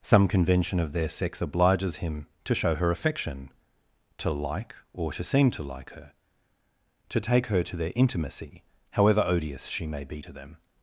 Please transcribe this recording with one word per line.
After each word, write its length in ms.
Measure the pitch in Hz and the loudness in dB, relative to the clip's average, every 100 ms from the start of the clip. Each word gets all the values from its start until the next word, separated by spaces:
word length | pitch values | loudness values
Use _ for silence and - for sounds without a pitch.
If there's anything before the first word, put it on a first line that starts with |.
Some 260 | - 104 98 | 6 6 6
convention 520 | 98 85 90 85 92 | 4 4 2 2 -2
of 140 | 80 | -2
their 160 | 82 80 | -2 -4
sex 320 | - 87 - | -2 -4 -4
obliges 560 | 82 87 90 95 92 - | -4 2 4 4 0 -4
him 300 | 85 78 73 _ | -4 -6 -10 _
to 120 | - | -4
show 200 | 120 90 | 0 0
her 160 | 78 87 | 2 0
affection, 600 | 85 156 156 - 69 65 _ _ _ _ _ _ - | 0 -2 -4 -8 -8 -14 _ _ _ _ _ _ -6
to 140 | 87 | -4
like 440 | 73 73 82 113 - _ | -2 -4 -6 -8 -18 _
or 180 | 80 80 | -6 -6
to 100 | 73 | -4
seem 280 | 87 135 135 | 0 2 2
to 120 | - | 0
like 280 | 71 65 - | -8 -10 -12
her, 220 | - 73 _ _ _ _ _ _ _ _ _ _ | -16 -18 _ _ _ _ _ _ _ _ _ _
to 100 | 120 | -6
take 280 | 110 123 - | 2 0 2
her 160 | 98 | 0
to 140 | 85 82 | 0 -2
their 160 | 82 | -4
intimacy, 680 | 117 127 135 71 - 71 87 _ _ _ | 2 4 4 0 -6 -10 -16 _ _ _
however 320 | - 104 104 | 4 4 4
odious 420 | 87 90 76 67 - | 2 0 0 -6 -8
she 180 | - | -6
may 180 | 78 76 | -6 -6
be 180 | 69 76 | -8 -10
to 120 | - | -10
them. 240 | 69 69 80 _ _ | -14 -16 -20 _ _